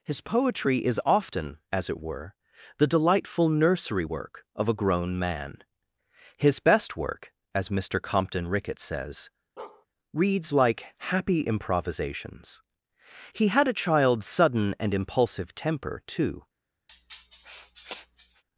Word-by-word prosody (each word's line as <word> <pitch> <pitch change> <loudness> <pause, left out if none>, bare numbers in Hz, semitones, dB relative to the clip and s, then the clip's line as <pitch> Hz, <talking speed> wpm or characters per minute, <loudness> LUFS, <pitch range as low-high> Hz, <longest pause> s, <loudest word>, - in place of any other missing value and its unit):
His 150 - -4
poetry 230 - +1
is 125 -2 0
often, 85 - +1
as - - -1
it - - -4
were, - - -9 0.4
the 150 - +5
delightful 170 +1 +3
nursery 155 - +2
work 80 - -9
of 105 +2 -2
a 115 - +3
grown 90 -3 0
man. 80 -6 -4 0.8
"His 145 -1 +4
best - - +5
work," - - -7 0.2
as 100 +1 -2
Mister 95 -1 0
Compton 95 -3 -2
Rickett 100 +3 -3
says, - - -2 0.9
"reads 185 0 +2
like 130 -5 +2
happy 185 -3 0
improvisations." 95 -6 -4 0.7
He 215 - +2
had 280 +8 +5
a 255 - +1
child's 135 - +3
sudden 115 - +3
and 105 -2 -2
impulsive 95 -1 0
temper, 155 -2 -4
too. - - -3
125 Hz, 115 wpm, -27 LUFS, -, 0.9 s, the